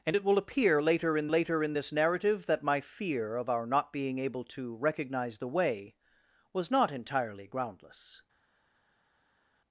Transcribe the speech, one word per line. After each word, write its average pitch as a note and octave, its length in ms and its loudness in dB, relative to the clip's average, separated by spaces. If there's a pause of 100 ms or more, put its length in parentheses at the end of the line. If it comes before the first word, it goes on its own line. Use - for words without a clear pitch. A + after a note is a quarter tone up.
And E3 120 2
it G3+ 80 0
will G3 140 6
appear F#3+ 440 4
later D#3+ 360 4
in D3+ 100 0
later D#3+ 360 2
in D3+ 100 -2
this D3 200 -2
narrative F3 540 2
that D3+ 160 2
my C#3+ 180 2
fear A#2+ 560 -4
of B2 120 -2
our A#2 160 0
not C3+ 280 0
being C3+ 260 -2
able B2+ 260 -4
to B2 320 -8
recognize C3 640 -2
the B2+ 100 -6
way B2 460 -2 (580)
was F3+ 180 -4
not B3+ 200 2
entirely A2+ 560 -4
groundless. G#2+ 760 -8 (1500)